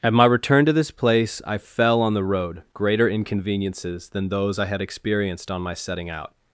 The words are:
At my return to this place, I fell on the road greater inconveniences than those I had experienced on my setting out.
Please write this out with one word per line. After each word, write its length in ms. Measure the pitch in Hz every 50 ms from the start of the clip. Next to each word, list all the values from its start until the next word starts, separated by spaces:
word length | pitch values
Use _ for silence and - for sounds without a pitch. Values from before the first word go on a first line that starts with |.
| -
At 100 | 117 110
my 120 | 120 123
return 400 | 123 123 120 - - 139 139 147
to 80 | 156 151
this 160 | 160 156 -
place, 540 | - - - 117 113 113 113 107 - - -
I 140 | - 107 101
fell 420 | - - - - 117 117 117 117
on 140 | 113 110 107
the 80 | 104 95
road 400 | 95 98 92 90 85 82 82 _ _ _
greater 340 | - 104 101 107 107 117
inconveniences 1000 | 104 101 107 107 - 107 101 90 104 101 98 98 98 92 - - 90 87 87 - - -
than 160 | 98 98 95
those 280 | 101 98 98 101 98
I 80 | 104 101
had 160 | 95 101 95
experienced 720 | 98 92 - - - 110 107 104 101 95 87 85 - -
on 100 | 95 90
my 120 | 90 87 85
setting 360 | - - - 90 87 85 85
out. 220 | 82 78 76 - _ _ _ _